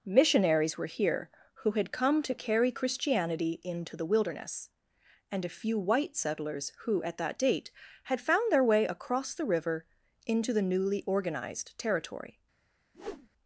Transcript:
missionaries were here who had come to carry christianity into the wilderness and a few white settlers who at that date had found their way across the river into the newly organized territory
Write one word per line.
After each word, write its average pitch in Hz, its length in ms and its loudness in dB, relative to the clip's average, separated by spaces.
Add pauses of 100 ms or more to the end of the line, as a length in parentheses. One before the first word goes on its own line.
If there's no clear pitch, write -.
missionaries 185 720 4
were 165 80 -4
here - 420 -2 (320)
who 214 100 2
had 214 200 -2
come 285 320 0
to 269 100 -4
carry 233 380 0
christianity 170 920 -2
into 170 320 -6
the 160 100 -4
wilderness 196 680 -2 (580)
and 190 160 -4
a 170 40 -4
few 220 280 -2
white 214 380 0
settlers 151 580 -4 (120)
who 208 180 0
at 170 160 -6
that 160 180 -4
date 226 320 0 (360)
had 254 140 -2
found 403 320 2
their 277 120 4
way 220 220 4
across - 500 -4
the 330 100 -4
river 165 400 -2 (400)
into 226 280 0
the 214 80 4
newly 190 440 0
organized 180 720 -4
territory - 640 -4 (1040)